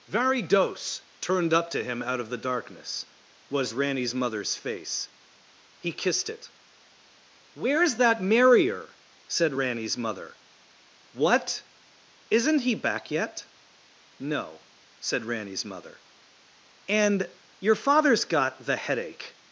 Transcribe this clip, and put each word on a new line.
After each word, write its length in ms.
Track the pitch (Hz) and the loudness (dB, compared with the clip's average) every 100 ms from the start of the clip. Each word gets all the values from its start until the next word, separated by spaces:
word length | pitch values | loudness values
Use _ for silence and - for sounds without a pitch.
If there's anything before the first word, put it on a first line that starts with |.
| - | -4
Very 340 | 196 254 262 | 0 0 0
dose, 640 | 175 196 151 - - - - _ | 2 4 4 -2 -10 -10 -14 _
turned 340 | - 185 165 | -2 0 4
up 160 | 165 165 | 2 2
to 140 | 131 | -4
him 180 | 113 120 | -4 -4
out 180 | 120 127 | -4 -4
of 100 | 110 | -4
the 80 | 117 | -6
darkness, 680 | 127 123 - 85 - - - _ _ _ _ | -4 -4 -6 -14 -10 -10 -10 _ _ _ _
was 240 | 139 123 | -4 -2
Ranny's 420 | 117 139 135 123 | -2 -2 0 -2
mother's 400 | 123 123 110 95 | -2 -2 -2 -4
face. 540 | - 135 101 80 - - _ - _ _ - _ _ | -6 -6 -8 -6 -8 -10 _ -20 _ _ -20 _ _
He 120 | 170 | -8
kissed 380 | - 190 - - | -4 -2 -2 -4
it. 220 | 92 - _ _ _ _ _ _ _ _ _ _ | -10 -14 _ _ _ _ _ _ _ _ _ _
''Where's 420 | 139 220 294 349 | -4 0 2 2
that 280 | 220 240 220 | 4 2 4
Merrier?" 720 | 190 226 254 233 135 95 80 - _ _ - | 2 6 8 8 6 -2 -12 -20 _ _ -8
said 320 | - 165 139 | 0 0 0
Ranny's 400 | 131 117 110 123 | -2 -2 -4 -4
mother. 400 | 113 95 82 - _ _ _ _ _ _ _ | -4 -6 -12 -18 _ _ _ _ _ _ _
"What? 520 | 117 156 247 - - - _ _ _ _ _ _ | -2 2 2 0 -10 -12 _ _ _ _ _ _
Isn't 320 | 233 247 311 | 2 4 2
he 140 | 240 180 | 2 0
back 340 | 123 107 - | -2 -4 -4
yet?" 380 | 151 233 - - _ _ _ _ _ _ _ | -4 -4 -8 -18 _ _ _ _ _ _ _
"No," 420 | 139 143 85 80 - _ _ _ | -4 -4 -6 -14 -20 _ _ _
said 260 | - 131 113 | -6 -4 -4
Ranny's 400 | 117 101 95 104 | -6 -6 -8 -8
mother. 360 | 92 82 - - _ - _ _ _ _ _ - | -10 -14 -20 -20 _ -20 _ _ _ _ _ -2
"And 400 | 214 208 196 - - _ _ | 2 2 2 -2 -8 _ _
your 160 | 196 214 | 2 2
father's 480 | 277 294 285 226 | 4 4 6 4
got 400 | - 160 131 - | 4 2 2 -2
the 140 | 117 127 | -4 -4
Headache." 640 | - 123 87 - - - _ | 0 -2 -4 -10 -18 -18 _